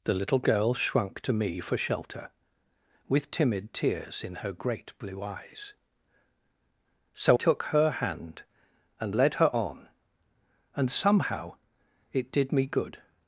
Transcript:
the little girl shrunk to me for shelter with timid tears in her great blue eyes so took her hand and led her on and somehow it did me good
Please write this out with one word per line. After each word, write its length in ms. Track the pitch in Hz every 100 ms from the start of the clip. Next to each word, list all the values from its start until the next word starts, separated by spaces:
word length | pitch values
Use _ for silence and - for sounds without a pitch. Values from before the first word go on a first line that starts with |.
the 100 | -
little 240 | 95 98 131
girl 340 | 127 104 110
shrunk 460 | 127 - 127 98 -
to 120 | -
me 260 | 110 104 87
for 180 | - 120
shelter 540 | - 98 - - - _ _ _ _ _ _ _ _
with 220 | 143 -
timid 440 | - 139 101 104
tears 500 | - 139 85 - -
in 120 | 92
her 160 | 90 104
great 460 | 90 127 110 - _
blue 240 | 98 98
eyes 520 | 101 95 - - - - _ _ _ _ _ _ _ _ _ _ _ _ _
so 260 | - -
took 300 | 123 - 151
her 260 | - 151 156
hand 520 | 127 107 78 82 - - _ _ _ _ _
and 160 | 110
led 200 | 107 143
her 160 | - 160
on 360 | 120 92 - - _ _ _ _ _ _ _ _
and 160 | - 131
somehow 640 | - 202 208 135 92 85 - _ _ _ _ _
it 200 | 135 127
did 180 | 143 139
me 160 | 139 135
good 340 | 135 87 - _ _